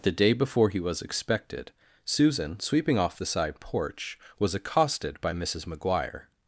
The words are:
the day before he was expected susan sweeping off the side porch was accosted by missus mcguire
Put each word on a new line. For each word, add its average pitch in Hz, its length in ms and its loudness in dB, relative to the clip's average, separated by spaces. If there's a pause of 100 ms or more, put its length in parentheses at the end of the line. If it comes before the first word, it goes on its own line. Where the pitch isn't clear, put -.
the 98 80 4
day 101 220 4
before 120 360 4
he 95 100 -2
was 87 240 -4
expected - 680 -4 (340)
susan 117 540 0
sweeping 151 380 2
off 90 240 0
the 92 60 -4
side 80 340 -2
porch - 580 -6 (220)
was 98 160 2
accosted 98 680 0
by 85 120 0
missus 85 320 -4
mcguire 85 640 -2 (180)